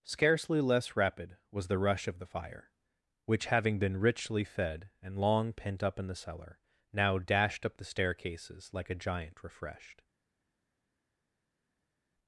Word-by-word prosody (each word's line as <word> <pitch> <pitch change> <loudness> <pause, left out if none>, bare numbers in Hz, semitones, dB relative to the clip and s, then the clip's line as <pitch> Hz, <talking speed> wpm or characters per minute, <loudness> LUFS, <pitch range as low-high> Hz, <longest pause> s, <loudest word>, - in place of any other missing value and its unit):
Scarcely 155 0 +4
less 125 -2 +2
rapid 95 -3 0
was 100 -3 -5
the 100 - +1
rush 100 0 +1
of - - -4
the - - -12
fire, - - -10 0.5
which, 110 -1 +1
having 110 -3 +3
been 95 -1 0
richly 110 0 +2
fed 90 -1 -4
and 95 +1 -9
long 110 +3 +3
pent 100 -2 -6
up 100 -1 -1
in 95 - -5
the 95 - -7
cellar, - - -12 0.3
now 100 -2 +3
dashed 100 +3 +2
up - - -12
the - - -13
staircases 90 0 -4
like 95 -2 -6
a 90 - -3
giant 90 -2 -6
refreshed. - - -13
100 Hz, 145 wpm, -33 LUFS, 95-110 Hz, 0.5 s, Scarcely